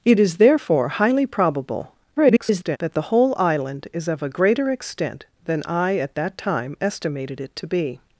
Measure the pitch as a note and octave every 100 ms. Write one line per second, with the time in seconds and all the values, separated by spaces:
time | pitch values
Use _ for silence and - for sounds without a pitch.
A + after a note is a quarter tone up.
0 | A#3+ G#3 G3+ E3 A3+ D4+ - D3+ B2 -
1 | G#3+ C4+ C4+ - F3 C#3+ C3 A2 - _
2 | _ - D4 A3 - F#3+ - D3 E3 -
3 | D3+ A#3 C4 - F3+ D3+ C3+ C#3 - F3
4 | D#3+ D#3 C#3+ D3+ F#3+ A3+ C4+ C4 - -
5 | D3+ - - _ - D#3+ - F3 F#3 G3
6 | C3+ - F3 - G3+ D3 B2 - G3+ -
7 | D#3+ C#3+ C3+ C3+ C3+ - D#3+ F3+ D3 B2
8 | _